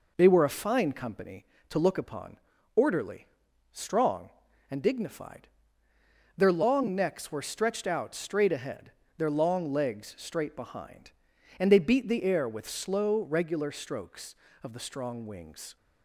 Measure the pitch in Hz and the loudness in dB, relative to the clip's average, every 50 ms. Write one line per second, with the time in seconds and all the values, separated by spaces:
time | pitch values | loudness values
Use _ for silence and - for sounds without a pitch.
0 | _ _ _ - 175 190 185 175 151 139 - - - 208 240 262 202 147 131 - | _ _ _ 6 8 8 10 8 6 4 0 -4 -4 0 0 0 0 0 -2 -4
1 | - 113 95 - 113 - 95 95 _ _ _ _ _ _ - 156 160 190 190 - | -8 -8 -8 -10 -14 -14 -14 -16 _ _ _ _ _ _ -2 2 2 2 2 0
2 | - - - 95 90 92 - _ _ _ _ _ _ _ _ 214 262 302 - 151 | -6 -6 -12 -12 -12 -14 -18 _ _ _ _ _ _ _ _ 4 4 4 2 0
3 | 104 90 95 92 - _ _ _ _ _ _ _ _ _ _ - - - - 214 | -4 -6 -10 -16 -18 _ _ _ _ _ _ _ _ _ _ -16 -10 -2 0 2
4 | 254 165 95 87 87 - _ _ _ _ _ _ _ _ 139 139 131 202 262 247 | 2 2 0 -2 -10 -16 _ _ _ _ _ _ _ _ -10 -2 0 0 0 0
5 | 208 139 - - - - - - _ _ _ _ _ _ _ _ _ _ _ _ | -6 -8 -8 -14 -16 -16 -16 -20 _ _ _ _ _ _ _ _ _ _ _ _
6 | _ _ _ _ _ _ _ - 185 190 180 165 - 233 277 277 269 214 185 196 | _ _ _ _ _ _ _ 4 4 4 4 4 4 4 4 2 0 -2 0 0
7 | 185 156 - - - - 160 143 135 - - - 214 226 - - - 190 170 147 | -2 -2 -2 -8 -12 -8 -8 -8 -8 -8 -4 -2 -2 -2 -2 -2 -4 -2 -2 -2
8 | 110 - - - - - - 202 208 190 165 127 127 139 - - - - _ _ | -4 -6 -10 -14 -12 -4 2 2 2 2 2 0 -4 -10 -12 -12 -16 -20 _ _
9 | _ _ _ - 160 156 147 151 156 170 180 185 170 147 135 147 147 127 107 104 | _ _ _ -2 -2 0 2 2 2 2 2 0 -2 0 0 0 0 0 -2 -6
10 | 107 - - - - - - 170 151 - - - 120 - - 113 80 - 87 - | -12 -18 -18 -16 -16 -6 -4 -4 -4 -4 -6 -12 -14 -12 -12 -14 -14 -14 -18 -20
11 | - - _ _ _ _ _ _ _ - - - 185 196 202 202 151 175 247 269 | -20 -20 _ _ _ _ _ _ _ -20 -6 0 6 8 8 8 8 4 2 2
12 | - 180 233 226 - 190 190 165 135 117 110 107 - - - - - - 190 202 | 2 0 -2 0 0 0 0 0 0 -2 -6 -8 -10 -10 -10 -10 -6 -4 -2 0
13 | 208 208 208 220 196 139 151 165 175 151 170 156 151 147 - - - - 156 113 | 0 0 0 -2 -2 0 -2 -2 0 0 -2 -4 -4 -4 -6 -10 -10 -8 -8 -8
14 | 90 - - - - - - _ _ _ _ _ - 131 113 120 - - - 139 | -8 -12 -16 -18 -18 -18 -20 _ _ _ _ _ -16 -14 -12 -12 -12 -10 -8 -8
15 | 127 123 120 117 113 107 104 90 82 78 76 - - - - _ _ _ _ _ | -6 -6 -6 -8 -10 -10 -10 -12 -12 -16 -16 -16 -18 -18 -18 _ _ _ _ _